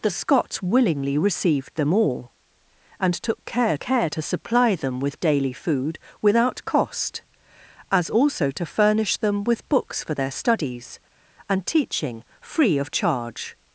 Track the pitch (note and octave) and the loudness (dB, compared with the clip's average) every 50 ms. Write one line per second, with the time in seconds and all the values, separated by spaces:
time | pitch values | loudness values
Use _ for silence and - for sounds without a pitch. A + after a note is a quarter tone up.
0 | - C4 - - - - D4 A#3 - - - - - F3 G#3 C4 B3+ G3 D3+ C#3+ | 0 -2 -2 -2 0 2 2 2 2 0 -8 -6 -2 2 4 4 4 4 2 0
1 | C3+ C#3 C#3 D3 E3+ G3+ - - - F3+ D3+ C3+ C3 - _ - D3 D3 E3+ G#3+ | -2 0 0 2 2 0 0 2 2 2 2 2 -2 -4 _ 0 2 2 4 4
2 | A3 D3 B2 A#2 B2 - _ _ _ _ _ _ _ _ _ _ _ _ - _ | 2 2 0 -2 -8 -14 _ _ _ _ _ _ _ _ _ _ _ _ -6 _
3 | G3 F3+ F3 - - - - _ _ - - A#3 B3 G#3 D#3 C#3+ - - C4 B3 | 0 0 0 0 -2 -4 -4 _ _ -6 -2 0 2 2 0 -2 -2 -2 0 0
4 | F#3+ D3 - E3 D3+ - - C#3 _ - A#3 A#3+ B3 A#3 G3 E3 - C3 B2+ B2+ | 0 0 -2 -6 -4 -4 -6 -6 _ 0 2 2 4 2 2 0 -2 -4 -2 -2
5 | C3+ C#3+ - _ - D#3+ D3 C#3+ C3+ C3 B2+ - - F3 D3+ C3 C3 D#3 D#3+ - | -2 -4 -4 _ 0 2 2 2 0 -2 -4 -4 -2 -2 -2 0 -2 -4 -6 -8
6 | - - - _ - G#3 G3+ A#3 A#3+ B3+ - - _ - - C4 D#3 - - - | -16 -20 -12 _ 2 2 4 4 2 0 -2 -6 _ 0 0 0 0 0 -4 -8
7 | - - - - _ _ _ _ _ _ _ - - - - - - _ G3 F3+ | -8 -8 -10 -14 _ _ _ _ _ _ _ -20 -20 -20 -20 -20 -4 _ 0 0
8 | E3 - F3 A3+ C#4 D4 - - D#3 C#3 C#3 - F3 - - - G#3 G#3 G#3+ G#3+ | 0 2 2 2 2 2 2 0 -2 -2 0 -4 -8 -4 0 2 2 4 4 2
9 | A3 - - - - G#3 G3+ G3+ G3+ A#3 A#3 - - _ D4+ - - _ - - | 0 -2 -2 -2 -2 -2 0 0 0 0 -2 -2 0 _ 0 0 0 _ -12 -10
10 | - - D3+ C#3+ C3+ C3+ - - - A#3+ A3+ - D#3+ B2+ B2 A#2+ A#2+ - - - | -6 -4 -2 -2 -2 -4 -4 -2 0 0 0 0 0 -6 -6 -8 -12 -16 -20 -20
11 | _ _ _ _ _ _ _ - - - G3 F#3+ F3 - - D#4+ B3+ _ - - | _ _ _ _ _ _ _ -20 -4 -2 -2 -2 -2 0 0 0 0 _ -4 -4
12 | D#3+ B2+ A#2 A2+ - _ _ _ - - - - D4+ G#3+ D#3 C#3 C#3 - - - | -4 -4 -6 -8 -14 _ _ _ -20 -6 0 2 2 4 4 2 0 -2 -4 -2
13 | A3+ F3 C#3+ B2 A#2+ A#2 A2 - - - - _ _ _ | 0 0 0 0 -4 -6 -8 -10 -12 -12 -14 _ _ _